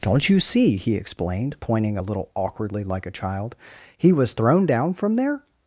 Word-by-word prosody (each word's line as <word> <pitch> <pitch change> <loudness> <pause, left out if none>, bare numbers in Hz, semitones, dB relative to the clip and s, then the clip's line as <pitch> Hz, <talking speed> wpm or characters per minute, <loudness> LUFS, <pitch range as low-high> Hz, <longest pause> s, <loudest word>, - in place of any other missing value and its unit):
"Don't 140 +6 +2
you 195 -1 +6
see," 240 - +4
he 105 +4 -1
explained, 100 - -5
pointing 110 -2 -1
a 95 - -4
little 95 0 -6
awkwardly 105 +2 -5
like 95 -1 -6
a 90 - -10
child, 95 +4 -7 0.4
"he 175 +2 +6
was 130 - +2
thrown 165 +12 +3
down 165 +3 +1
from 205 +4 -1
there?" 280 +3 -1
115 Hz, 190 wpm, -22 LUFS, -, 0.4 s, you